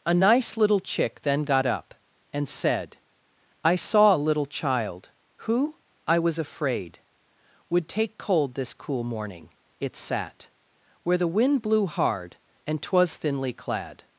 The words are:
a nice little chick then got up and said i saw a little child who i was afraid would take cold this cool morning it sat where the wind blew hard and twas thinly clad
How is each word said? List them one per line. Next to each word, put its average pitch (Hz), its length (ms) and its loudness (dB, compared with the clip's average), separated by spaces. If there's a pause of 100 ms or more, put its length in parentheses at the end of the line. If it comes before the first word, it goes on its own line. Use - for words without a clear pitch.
a 175 120 0
nice 214 420 2
little 208 220 4
chick - 420 -4
then 143 220 0
got 131 240 0
up 107 260 -4 (400)
and 143 160 -4
said 107 480 -4 (640)
i 175 120 4
saw 208 400 4
a - 20 0
little 147 300 0
child 117 640 -4 (340)
who 262 300 0 (320)
i 170 100 4
was 165 220 0
afraid 123 600 -4 (720)
would 170 180 0
take - 300 -4
cold 147 380 0
this 131 180 -4
cool - 300 -4
morning 104 500 -6 (260)
it 135 160 -4
sat - 540 -8 (540)
where 175 160 0
the 175 80 2
wind 233 340 2
blew 214 240 2
hard 113 520 -2 (280)
and 156 160 -2
twas 180 340 2
thinly 135 380 -4
clad 87 520 -6 (140)